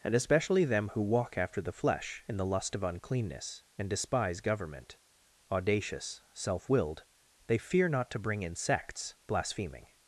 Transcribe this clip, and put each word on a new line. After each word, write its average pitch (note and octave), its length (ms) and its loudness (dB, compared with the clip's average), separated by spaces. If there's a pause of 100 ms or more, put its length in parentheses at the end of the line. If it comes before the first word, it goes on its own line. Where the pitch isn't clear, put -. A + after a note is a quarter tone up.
And G#2+ 120 2
especially D#3+ 500 4
them G#2+ 240 2
who G#2+ 120 0
walk A#2 360 2
after F#2 240 -2
the F2 100 -6
flesh - 560 -2
in A2+ 100 -4
the F#2+ 80 0
lust F#2+ 280 0
of G2 100 -2
uncleanness F2+ 800 -4 (140)
and G2+ 120 -4
despise G2 520 0
government: E2 560 -4 (540)
audacious, F#2+ 720 0 (120)
self - 380 -2
willed, F2+ 340 2 (440)
they A2+ 100 4
fear F3+ 320 4
not C3 220 0
to A#2+ 80 -4
bring G#2 220 -2
in E2+ 140 -4
sects, - 600 -2 (120)
blaspheming. E2+ 600 -4 (220)